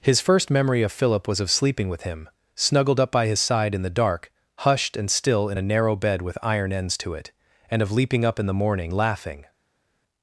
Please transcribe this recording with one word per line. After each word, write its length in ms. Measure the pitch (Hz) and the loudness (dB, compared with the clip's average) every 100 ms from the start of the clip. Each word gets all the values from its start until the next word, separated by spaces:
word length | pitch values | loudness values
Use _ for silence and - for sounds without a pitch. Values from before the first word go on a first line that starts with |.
His 180 | - 127 | 2 2
first 300 | - 185 - | 4 2 4
memory 320 | 139 135 123 | 0 2 2
of 100 | 107 | 0
Philip 360 | - 127 104 - | 0 0 0 0
was 120 | 98 | -2
of 120 | 95 | 0
sleeping 360 | - 139 131 95 | 2 0 0 -4
with 140 | 87 | -4
him, 260 | 92 80 78 _ _ | -8 -10 -14 _ _
snuggled 440 | - - 143 139 131 | -4 2 2 4 2
up 120 | 127 | 2
by 160 | 123 110 | 2 2
his 120 | 104 | 0
side 360 | - 117 107 | 0 0 0
in 80 | 101 | -2
the 60 | 92 | -2
dark, 420 | 87 110 85 - _ _ - | 0 0 0 -8 _ _ -2
hushed 400 | 139 139 - - | 0 2 -2 -4
and 120 | 101 | -2
still 380 | - - 110 104 | 0 2 2 0
in 120 | 98 | -2
a 40 | |
narrow 360 | 98 110 113 104 | 0 2 2 0
bed 240 | 107 95 | 0 -2
with 180 | 90 - | -4 -6
iron 300 | 113 107 95 | -2 -2 -2
ends 260 | 95 92 - | -2 -4 -6
to 160 | - | -6
it, 180 | 80 - _ _ _ _ | -8 -12 _ _ _ _
and 140 | 113 | -2
of 80 | 101 | 0
leaping 340 | 110 131 123 | 0 2 2
up 140 | 117 110 | 0 0
in 80 | 101 | -2
the 120 | 98 | 0
morning 340 | 104 101 82 | 0 -2 -2
laughing. 540 | 92 110 101 87 71 67 _ _ _ _ _ _ _ | 0 0 -2 -10 -14 -18 _ _ _ _ _ _ _